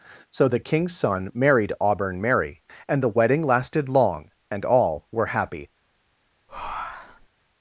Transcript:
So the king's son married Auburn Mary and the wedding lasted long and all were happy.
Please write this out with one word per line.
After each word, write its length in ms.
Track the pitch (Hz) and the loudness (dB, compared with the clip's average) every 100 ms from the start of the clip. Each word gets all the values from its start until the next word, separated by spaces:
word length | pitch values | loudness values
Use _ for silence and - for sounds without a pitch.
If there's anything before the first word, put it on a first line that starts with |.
| - - _ | -20 -20 _
So 160 | - 135 | 0 2
the 120 | 120 | 2
king's 380 | - 156 175 - | -2 -2 0 -2
son 320 | 123 95 95 | 0 -2 -4
married 420 | 120 139 127 101 - | 0 2 2 0 -2
Auburn 400 | 101 98 98 92 | 0 0 -2 -2
Mary 440 | 110 123 76 - _ - - | 0 0 -2 -8 _ -20 -4
and 160 | 143 | 0
the 100 | 123 | 2
wedding 300 | 107 113 147 | 2 4 2
lasted 440 | 151 123 127 160 135 | 2 0 0 -4 0
long 440 | 135 110 78 - _ _ | 2 2 -2 -12 _ _
and 160 | 101 | -6
all 420 | - 127 110 76 _ | 2 2 2 -2 _
were 160 | 113 104 | -4 -2
happy. 420 | 113 92 80 71 _ _ _ _ _ _ _ _ - - - - - - - _ _ _ _ | -2 -4 -8 -14 _ _ _ _ _ _ _ _ -14 -12 -10 -12 -14 -20 -20 _ _ _ _